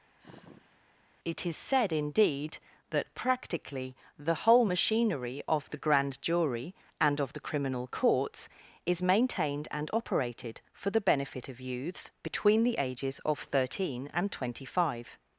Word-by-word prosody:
It 170 +1 0
is 170 -3 -1
said 250 -9 +3
indeed 150 -1 +1 0.3
that - - -2
practically 150 - -2 0.2
the 160 +3 0
whole 230 +7 +6
machinery 180 - +2
of 155 -2 0
the - - -6
grand 140 -2 +2
jury 165 -2 0 0.2
and 150 -1 +3
of 140 -1 -2
the - - -9
criminal 130 -4 -2
courts - - +1 0.4
is 180 0 +2
maintained 180 - +2
and 150 +1 -4
operated 125 - -2
for 200 - -3
the 220 0 +1
benefit 140 - 0
of 130 0 -12
youths 130 +7 -5
between 215 +2 +3
the 240 -1 +2
ages 135 0 -1
of 150 -1 +1
thirteen 135 0 -1
and 195 +3 0
twenty 125 +1 -4
five. 135 -5 -2
150 Hz, 135 wpm, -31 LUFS, 135-185 Hz, 0.4 s, whole